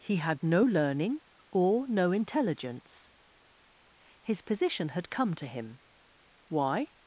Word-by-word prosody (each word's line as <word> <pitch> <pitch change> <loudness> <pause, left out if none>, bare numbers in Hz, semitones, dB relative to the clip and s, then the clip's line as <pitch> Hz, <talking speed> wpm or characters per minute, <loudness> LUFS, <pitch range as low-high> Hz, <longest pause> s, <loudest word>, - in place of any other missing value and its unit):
He 210 - 0
had 160 -4 -1
no 170 +5 +5
learning, 170 - +2 0.3
or 195 +7 +4
no 190 -8 +3
intelligence. 190 - -2 1.1
His 220 -5 -2
position 215 - -1
had 180 +1 -6
come 255 -10 0
to 150 -3 -6
him 120 0 -11 0.7
why? 145 - -1
180 Hz, 120 wpm, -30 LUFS, 150-225 Hz, 1.1 s, no